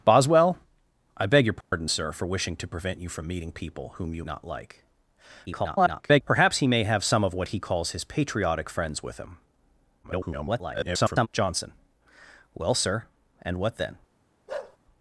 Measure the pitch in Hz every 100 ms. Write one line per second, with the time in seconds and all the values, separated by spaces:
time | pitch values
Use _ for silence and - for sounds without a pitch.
0 | - 175 135 160 175 175 _ _ _ _
1 | _ - 98 143 113 92 - 87 78 -
2 | 78 80 90 92 - 82 92 85 92 90
3 | 87 - 80 90 82 - 80 73 67 -
4 | 85 82 82 71 85 67 - - _ _
5 | _ _ - - - 90 90 - 180 -
6 | - 147 - 120 185 - 135 120 107 107
7 | - 117 98 90 90 101 - 90 82 90
8 | - - 139 110 90 80 - - 80 76
9 | 64 - - 87 _ _ _ _ _ _
10 | - 90 90 76 76 120 82 - - 87
11 | 110 104 117 - 98 87 - - _ _
12 | _ - - - _ - 82 123 98 110
13 | - _ _ _ - 90 107 - - -
14 | _ _ _ _ - 571 - _ _ _